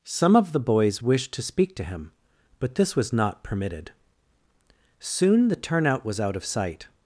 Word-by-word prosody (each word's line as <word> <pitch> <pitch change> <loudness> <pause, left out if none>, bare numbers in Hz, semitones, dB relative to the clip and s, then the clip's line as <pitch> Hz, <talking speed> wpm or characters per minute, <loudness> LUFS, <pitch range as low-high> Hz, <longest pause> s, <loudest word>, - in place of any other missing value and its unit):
Some 175 +6 +4
of 215 -7 +5
the 150 - 0
boys 110 -4 +1
wished 130 +1 +1
to 125 - -6
speak 185 +9 -1
to - - -7
him, 80 -3 -11 0.5
but 130 0 -5
this 195 -6 +1
was 130 -3 0
not 105 -5 -1
permitted. 100 -6 -7 1.1
Soon 220 +6 +3
the 175 - 0
turnout 145 -7 0
was 110 0 -5
out 100 -2 -2
of 95 - -9
sight. 90 -7 -5
125 Hz, 180 wpm, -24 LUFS, 100-165 Hz, 1.1 s, of